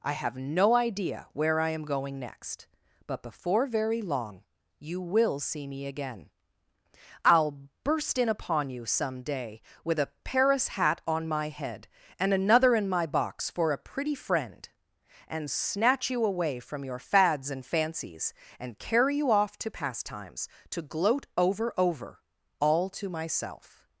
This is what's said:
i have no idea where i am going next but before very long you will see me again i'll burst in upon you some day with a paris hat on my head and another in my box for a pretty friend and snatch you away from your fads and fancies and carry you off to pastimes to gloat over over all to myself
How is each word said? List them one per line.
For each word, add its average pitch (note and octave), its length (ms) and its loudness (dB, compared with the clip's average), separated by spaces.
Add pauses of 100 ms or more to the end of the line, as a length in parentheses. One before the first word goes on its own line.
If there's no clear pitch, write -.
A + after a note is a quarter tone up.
i C#3+ 100 -2
have C3 240 -4
no E3 360 2
idea G#3 580 -2
where D#3 280 0
i D#3+ 100 0
am D#3 160 -4
going C#3 320 -4
next - 500 -10 (380)
but C3+ 160 -4
before G3 460 0
very A3+ 340 0
long A#2+ 440 -4 (340)
you E3 200 -6
will F3+ 400 2
see C#3+ 280 -6
me C#3 180 -8
again C3+ 460 -8 (920)
i'll D3+ 460 4 (140)
burst D4+ 340 0
in A#3+ 100 2
upon D#3 440 0
you A#2+ 140 -6
some C3 360 -2
day B2+ 400 -6 (220)
with D#3+ 160 0
a C#3+ 100 0 (140)
paris C4+ 460 2
hat E3 360 0
on D#3+ 220 0
my D3+ 220 -2
head A#2+ 380 -8 (320)
and G3 140 2
another G#3+ 400 6
in G#3 160 2
my F3+ 160 0
box C#3 460 -2
for D#3+ 200 2
a C#3 120 -2
pretty C#4+ 320 -4
friend C3+ 540 -2 (580)
and D3+ 240 -6
snatch - 580 0
you A#3+ 160 2
away F3 340 0
from C#3+ 240 -8
your C3 140 -6
fads D3+ 540 2
and C3 120 -6
fancies D#3 680 -4 (260)
and B2 200 -10
carry C4 380 2
you D4 120 0
off G#3 300 4
to A3 100 -6
pastimes G#2 760 -6 (240)
to F3 100 -4
gloat F3 460 0 (100)
over F#3+ 400 2
over D#3 460 0 (360)
all E3 300 2
to - 180 -8
myself D#3+ 800 -6 (120)